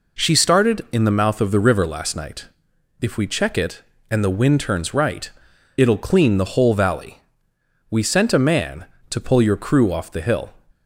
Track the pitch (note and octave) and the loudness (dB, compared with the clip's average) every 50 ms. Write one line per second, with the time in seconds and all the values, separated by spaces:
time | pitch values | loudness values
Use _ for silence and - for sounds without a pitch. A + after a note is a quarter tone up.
0 | _ _ _ - - - D#3+ C#3+ - - E3+ F#3+ G#3 A#3 A3+ G3+ - _ - A2+ | _ _ _ -4 -2 0 2 2 2 4 2 2 2 0 -2 -4 -8 _ -2 0
1 | A2 G#2+ G#2 G#2 G#2 G#2+ G#2+ - A2 F#2+ G#2 G#2 G2 B2 A#2+ G2+ F2 E2 D2+ D2+ | 2 2 2 2 0 0 0 -2 -2 0 0 2 4 4 2 2 0 -2 -4 -8
2 | D#2+ - - D#2+ D2+ C#2+ - - - - _ _ _ _ _ _ _ _ _ _ | -8 -8 -8 -8 -10 -12 -14 -18 -20 -20 _ _ _ _ _ _ _ _ _ _
3 | A#2+ A2+ - - G#2 G2 - - G3+ G#3+ - - E2+ - - - _ _ _ _ | -8 -6 -4 -4 -4 -4 -2 -2 -4 -2 -2 -4 -4 -4 -8 -14 _ _ _ _
4 | _ _ A2+ G#2+ G#2 F#2+ F#2 G2 B2 C#3 D3 C#3+ - - G#2 F2+ E2 - - C3+ | _ _ -4 -2 0 -2 0 2 2 2 2 2 0 -2 -4 -4 -4 -4 -2 -2
5 | D3+ B2 - - - - - - - _ _ _ _ _ _ - C3 A#2+ A2 G2 | -2 -2 -4 -8 -12 -16 -16 -20 -20 _ _ _ _ _ _ 2 4 4 2 0
6 | - - F#3+ F#3+ D#3+ A#2 G2+ F#2+ F#2+ - - C3 B2+ A#2+ G#2+ G2 G2 F#2 E2 C#2 | 0 0 2 4 4 4 2 2 0 0 0 2 2 2 4 2 0 0 -2 -6
7 | C2 - - _ _ _ _ _ _ _ _ _ _ _ _ _ _ _ A2 A2+ | -10 -18 -20 _ _ _ _ _ _ _ _ _ _ _ _ _ _ _ -2 -2
8 | G#2+ - - F#3 G#3+ A#3 - D3 B2+ D3 E3+ C#3 E2 C#2 C2+ D#2 - - _ _ | -2 0 0 0 2 2 2 2 2 2 0 0 -2 -6 -10 -16 -18 -20 _ _
9 | _ _ - A2+ - - C3 B2 A#2 G#2+ G2+ - - - D#3 C#3+ A#2 F#2+ E2 E2 | _ _ -10 -10 -2 2 2 4 4 4 2 -2 -2 0 2 2 2 2 0 -4
10 | - - - D#2+ D#2 A#2+ A2 C#2+ C2 - - - _ _ _ _ _ | -8 -8 -10 -6 -2 -2 -2 -2 -4 -12 -18 -20 _ _ _ _ _